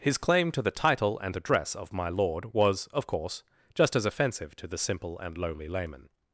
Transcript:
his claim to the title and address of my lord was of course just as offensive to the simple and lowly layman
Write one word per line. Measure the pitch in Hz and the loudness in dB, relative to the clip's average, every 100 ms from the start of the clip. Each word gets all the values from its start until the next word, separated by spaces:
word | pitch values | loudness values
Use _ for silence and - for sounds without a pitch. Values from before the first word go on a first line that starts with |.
his | 147 135 | 0 0
claim | - 180 170 | 4 4 4
to | 139 | 2
the | 110 | 0
title | - 156 139 104 110 | 2 2 4 2 0
and | 95 92 | -4 -6
address | - 80 78 - | 2 0 0 -10
of | 90 | -6
my | 95 85 | -4 -2
lord | 92 92 80 110 | 2 0 0 -4
was | 110 101 95 - | 4 4 4 -4
of | 147 - | -6 -2
course | 85 82 - _ _ _ | -4 -4 -10 _ _ _
just | - 156 | 2 2
as | 127 104 | 4 0
offensive | - 139 - 76 - | 0 -2 -2 -12 -12
to | 82 | -10
the | 85 | -4
simple | - 92 87 85 | -4 -4 -6 -8
and | 87 82 | -8 -4
lowly | 87 78 78 | -4 -4 -6
layman | 92 87 69 - _ _ | -4 -6 -10 -18 _ _